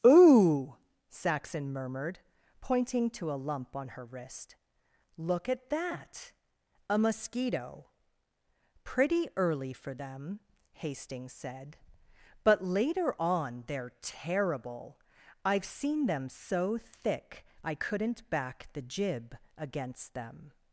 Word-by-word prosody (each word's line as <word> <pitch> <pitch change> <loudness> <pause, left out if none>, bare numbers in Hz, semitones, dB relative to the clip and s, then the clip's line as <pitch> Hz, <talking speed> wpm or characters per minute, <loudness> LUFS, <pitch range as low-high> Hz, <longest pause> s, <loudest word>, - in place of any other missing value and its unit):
"Ooh!" 205 - +11 0.3
Saxon 150 -3 -2
murmured, 135 +5 -5 0.4
pointing 250 -2 +1
to 185 -10 -5
a 140 - -3
lump 135 -2 -6
on 135 -1 -6
her 125 - -12
wrist. 125 +1 -12 0.6
"Look 175 +4 -2
at 255 0 -2
that. 345 +9 -4 0.6
A 205 - +3
mosquito." 225 +3 -1 0.9
"Pretty 330 +6 +2
early 155 -8 0
for 135 +2 -10
them," 140 +8 -9 0.3
Hastings 130 -4 -8
said. 135 +4 -11 0.7
"But 215 -3 +7
later 245 - +1
on 150 -9 0
they're 130 -4 -5
terrible. 160 - -3 0.5
I've 195 0 +3
seen 290 -1 -1
them 130 - -2
so 190 - -2
thick - - -5 0.2
I - - -3
couldn't 225 +2 -3
back 130 -6 -4
the 145 - -8
jib 130 - -4 0.2
against 130 -4 -8
them." 130 +4 -12
165 Hz, 110 wpm, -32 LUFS, 135-225 Hz, 0.9 s, Ooh